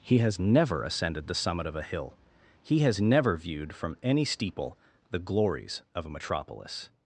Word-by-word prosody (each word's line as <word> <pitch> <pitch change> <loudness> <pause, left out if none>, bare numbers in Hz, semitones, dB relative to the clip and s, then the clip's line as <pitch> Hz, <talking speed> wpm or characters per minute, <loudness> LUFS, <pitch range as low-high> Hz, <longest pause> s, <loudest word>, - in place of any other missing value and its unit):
He 125 - +5
has 110 -5 +2
never 125 - +4
ascended 75 -2 -2
the - - -3
summit 85 -2 -1
of 80 -1 -6
a 80 - -4
hill. - - -7 0.5
He 155 +1 +2
has 120 -9 +4
never 115 - +5
viewed 80 -2 -8
from 85 -1 -7
any 140 +4 +3
steeple 110 -8 -3 0.3
the 90 - -3
glories 95 +1 -1
of - - -5
a - - -12
metropolis. - - -7
100 Hz, 180 wpm, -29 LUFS, 85-125 Hz, 0.5 s, He